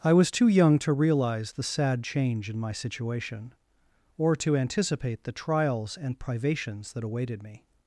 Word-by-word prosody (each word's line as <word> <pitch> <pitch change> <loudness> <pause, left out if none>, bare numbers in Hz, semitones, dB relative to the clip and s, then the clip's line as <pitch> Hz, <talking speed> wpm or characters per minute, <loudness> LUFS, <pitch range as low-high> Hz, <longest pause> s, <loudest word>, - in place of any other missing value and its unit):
I 160 -1 +5
was 180 -1 +7
too 245 - +5
young 175 -8 +7
to 150 +3 +1
realize 130 -8 +1
the 135 - -7
sad 130 -5 0
change 120 -6 -2
in 110 0 -6
my 110 -1 -5
situation, 115 +1 -7 0.6
or 160 +1 +3
to 150 -1 +1
anticipate 130 - -2
the 125 - -7
trials 140 - -1
and 130 -2 -6
privations 120 -5 -4
that 120 -2 -8
awaited 115 -1 -5
me. 105 0 -18
125 Hz, 170 wpm, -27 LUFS, 115-150 Hz, 0.6 s, was